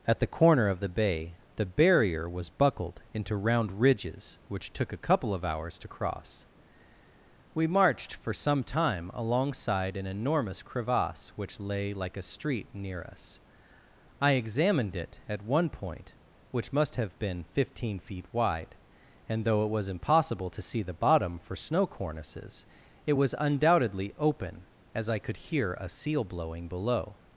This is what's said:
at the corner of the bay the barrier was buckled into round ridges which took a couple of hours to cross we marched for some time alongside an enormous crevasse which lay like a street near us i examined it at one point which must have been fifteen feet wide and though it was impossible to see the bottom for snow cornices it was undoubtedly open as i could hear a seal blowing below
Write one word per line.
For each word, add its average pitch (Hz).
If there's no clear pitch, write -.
at 113
the -
corner 151
of 92
the 98
bay 87
the 107
barrier 98
was 87
buckled -
into 110
round 104
ridges 113
which -
took -
a 98
couple 160
of 90
hours 80
to -
cross -
we 160
marched 175
for -
some 143
time 104
alongside 117
an 95
enormous 107
crevasse 107
which -
lay 101
like 95
a 95
street -
near 95
us -
i 143
examined 123
it -
at 104
one 147
point -
which 120
must 147
have 110
been 90
fifteen 117
feet 92
wide 98
and 110
though 107
it 107
was 107
impossible 95
to 98
see 113
the 87
bottom 110
for -
snow 180
cornices -
it 151
was 139
undoubtedly 143
open 92
as 110
i 113
could 107
hear 110
a 92
seal 147
blowing 85
below 95